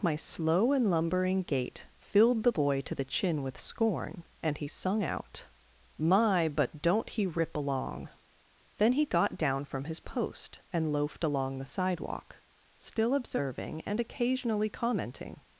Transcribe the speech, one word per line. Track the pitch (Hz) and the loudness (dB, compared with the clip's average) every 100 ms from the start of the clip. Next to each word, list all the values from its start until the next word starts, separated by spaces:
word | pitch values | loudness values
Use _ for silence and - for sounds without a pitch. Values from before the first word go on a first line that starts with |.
My | 180 | 0
slow | 151 - - 160 170 240 | 0 -2 0 2 4 4
and | 277 220 | 4 4
lumbering | 170 165 180 185 190 | 2 2 0 2 0
gait | 180 131 123 - - _ | 0 -2 -2 -8 -16 _
filled | - 202 226 233 | 2 6 6 6
the | 240 | 2
boy | 190 143 139 | 2 2 2
to | - | -2
the | 160 | -4
chin | 135 - 185 156 | -2 0 0 0
with | 135 - | -2 -6
scorn, | - - 226 147 101 - - - | -10 0 0 2 -4 -8 -14 -4
and | 160 143 | -4 -2
he | 143 | -4
sung | - 185 214 | -2 0 0
out, | 214 90 - - - - _ - - - | 0 -2 -6 -12 -14 -20 _ -20 -20 -2
"My, | 160 190 226 185 160 | 4 4 4 2 2
but | 147 131 147 | 2 0 0
don't | 170 202 - | 2 2 0
he | - 196 | -2 -2
rip | 160 160 151 | 0 -2 -2
along!" | 139 135 123 - 139 - _ _ _ _ _ - | -2 -2 -2 -6 -10 -14 _ _ _ _ _ 0
Then | 226 | 2
he | 254 302 | 4 2
got | 175 202 180 | 2 0 0
down | 147 135 | -2 0
from | 147 135 147 | -2 -6 -4
his | 156 | -6
post | - 254 180 - - - - | -6 -4 -4 -6 -14 -16 -4
and | 170 160 | -2 0
loafed | 147 147 - | 2 0 -2
along | 156 139 135 135 | -2 0 -2 -4
the | 131 | -6
sidewalk, | - 185 175 - - - - _ _ _ _ | -2 -2 -2 -4 -6 -10 -20 _ _ _ _
still | - - 226 | -6 0 2
observing | 277 240 - 139 - 101 151 - | 0 0 -2 -2 -4 -6 -6 -4
and | 214 | -2
occasionally | 233 - 247 254 233 214 214 | -4 -2 0 0 0 0 -2
commenting. | - 240 214 110 - - - - | -2 -2 0 -2 -6 -10 -12 -18